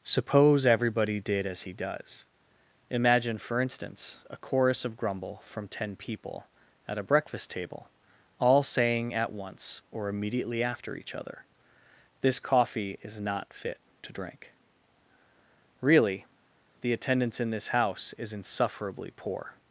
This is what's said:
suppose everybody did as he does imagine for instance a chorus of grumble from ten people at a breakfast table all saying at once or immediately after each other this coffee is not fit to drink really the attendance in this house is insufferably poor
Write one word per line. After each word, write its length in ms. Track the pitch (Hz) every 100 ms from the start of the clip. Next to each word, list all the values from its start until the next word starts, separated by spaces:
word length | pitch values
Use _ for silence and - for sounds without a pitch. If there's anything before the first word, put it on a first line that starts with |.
suppose 600 | - - - 143 147 143
everybody 540 | 131 110 117 110 107 104
did 260 | 98 101
as 180 | 95 92
he 120 | 92
does 500 | 92 95 95 - - - _ _ _ _ _ _
imagine 480 | 123 120 120 117 110
for 240 | - 120
instance 600 | 127 - 98 98 - - -
a 60 | -
chorus 480 | - 131 127 127
of 120 | 123 110
grumble 440 | 110 95 95 101
from 240 | - - 104
ten 300 | - 107 98
people 500 | - 110 - 50 - _ _ _ -
at 100 | 104
a 60 |
breakfast 480 | 98 147 - 101 -
table 360 | 92 90 - - _ _ _ _ _
all 240 | 123 139
saying 500 | 139 - 117 117 120
at 200 | 110 113
once 480 | 104 95 95 - - _
or 160 | 110 101
immediately 560 | 101 104 123 117 117
after 320 | 120 120 -
each 180 | 92 -
other 300 | - - - - _ _ _ _ - _ _
this 180 | 135 123
coffee 580 | - 127 117 117 101 -
is 180 | 104 107
not 340 | 104 101 -
fit 280 | - - - _ _
to 100 | -
drink 400 | - 92 - - _ _ _ _ _ _ _ _ _ _ _ _ _
really 480 | 131 160 107 95 - _ _ _ _ _
the 100 | 123
attendance 480 | 117 - 127 123 -
in 80 | 113
this 200 | 110 -
house 440 | 120 110 92 - -
is 120 | 113
insufferably 800 | 104 - - 117 - 101 92 92 -
poor 400 | - 92 - - _